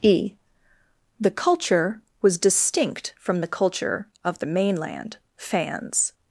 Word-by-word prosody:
e. 210 -1 +4 0.8
the - - +3
culture, 220 - +1 0.2
was 195 -4 +5
distinct 195 - +3
from 185 -3 -2
the 170 - -3
culture 190 +2 -1 0.2
of 175 0 -3
the - - -4
mainland 190 +5 -2 0.2
Fans. - - -1
195 Hz, 115 wpm, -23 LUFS, 175-215 Hz, 0.8 s, was